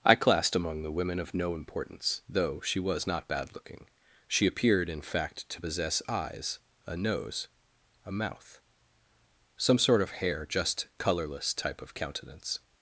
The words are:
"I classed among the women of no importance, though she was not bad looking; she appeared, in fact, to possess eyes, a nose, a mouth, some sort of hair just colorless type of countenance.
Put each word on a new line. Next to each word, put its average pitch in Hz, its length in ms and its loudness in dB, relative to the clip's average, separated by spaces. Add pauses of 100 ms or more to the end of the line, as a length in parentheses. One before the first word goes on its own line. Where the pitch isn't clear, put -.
"I 113 120 10
classed 95 400 4
among 80 260 0
the 78 100 -4
women 90 280 0
of 82 140 -6
no 87 200 0
importance, - 720 -6
though 82 340 0
she - 180 -2
was 90 260 -2
not 85 220 -2
bad 69 260 -4
looking; - 340 -14 (400)
she - 180 4
appeared, 92 420 4
in 78 140 -6
fact, - 480 -4
to - 120 -10
possess 82 480 -2
eyes, - 520 -4 (260)
a 87 100 -4
nose, 90 520 -4 (580)
a 98 60 -8
mouth, - 480 -6 (960)
some 123 240 4
sort 113 220 6
of 90 100 -2
hair 78 340 -2
just - 420 -2 (120)
colorless 78 520 0
type - 300 -6
of - 140 -14
countenance. - 640 -8 (220)